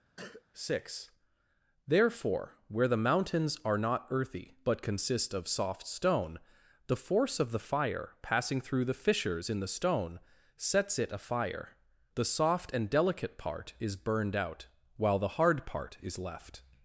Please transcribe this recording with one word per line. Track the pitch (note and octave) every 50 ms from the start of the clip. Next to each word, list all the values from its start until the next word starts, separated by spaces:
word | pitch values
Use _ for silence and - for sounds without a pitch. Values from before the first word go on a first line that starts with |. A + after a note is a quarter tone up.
| _ _ _ - - - - - _ _ _
Six, | - - - C#3+ - - - - - - - _ _ _ _ _ _ _ _ _ _ _ _ _ _ _
Therefore, | C3 D3 F#3+ A3+ A#3 A#3 - - A2+ F2+ - - - - _ _ _
where | G#2 A2 B2
the | B2 A#2+
mountains | G#2+ A2 A#2+ D3 F#3 F#3+ - - E3 D#3+ D3+ - - -
are | A2 G#2+
not | G#2 A2 A2+ B2 - - -
earthy | C3 C3 C3 - - - - - - _
but | _ B2 A2+ - -
consist | - G2+ G2 - - B2+ A2 - - -
of | F#2+ F2
soft | - - - G#2 F#2 F#2+ - -
stone, | - - - - F#3 F3 B2 F2+ D#2+ E2 - - _ _ _ _ _ _ _ _ -
the | B2
force | - - - F3+ G#3+ C#4 B3+ - -
of | D3 A#2 A2+
the | G#2+
fire, | - - - C#3+ D3 A#2 F2+ F2 - - - _
passing | - - A#2 A#2+ A#2+ - C#3 C3
through | - - C#3 B2+ B2+
the | A#2+ B2+
fissures | - - G#3 G#3 - - G#2 E2+ E2 - -
in | A2 G2+
the | F#2+
stone, | F#2+ - - - F3+ F3 A#2+ F2+ E2+ E2+ F2+ - _ - _ _ _ _
sets | - - - - G3 G3 G3+ - -
it | A2+ - -
afire. | G2 - - B2 A#2+ A#2 F#2 - - - - - _ _ _ _ _ _ _ _
The | - A#2+
soft | - - - D#3 D#3+ F3 F3 - - -
and | A#2+ A2 G2+
delicate | C3+ D3 E3+ F#3+ F3 - - - -
part | - - D#2+ D#2 E2 - - - -
is | A#2 G#2+ G2
burned | F#2 - A2+ A2 A2 G#2+ G2+ F#2+
out, | G2+ F#2+ E2 D#2+ - - - _ _ _ _ _
while | - G#2+ G#2 G2+ F#2+
the | G2+ F#2+ - -
hard | D#3+ F3 E3 C#3 -
part | - - - C2 - - -
is | - F#2+ - -
left. | F#2 F2+ E2 - - - - - - - - _